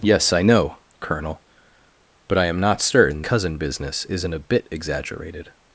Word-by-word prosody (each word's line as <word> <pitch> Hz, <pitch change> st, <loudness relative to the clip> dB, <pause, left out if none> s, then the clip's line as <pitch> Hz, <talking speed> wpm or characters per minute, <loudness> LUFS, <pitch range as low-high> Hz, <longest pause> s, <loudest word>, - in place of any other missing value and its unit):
"Yes, 105 Hz, -3 st, +5 dB
I 85 Hz, -, +3 dB
know, 110 Hz, +1 st, +4 dB, 0.2 s
Colonel; 80 Hz, -1 st, -6 dB, 0.9 s
but 100 Hz, -, 0 dB
I 90 Hz, -, +4 dB
am 85 Hz, +1 st, -2 dB
not 100 Hz, +1 st, +1 dB
certain 75 Hz, +1 st, +4 dB
cousin 90 Hz, -7 st, -1 dB
business -, -, -5 dB
isn't 95 Hz, -2 st, -5 dB
a 80 Hz, -, -6 dB
bit 75 Hz, -, -1 dB
exaggerated. -, -, -8 dB
90 Hz, 155 wpm, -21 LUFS, 80-100 Hz, 0.9 s, Yes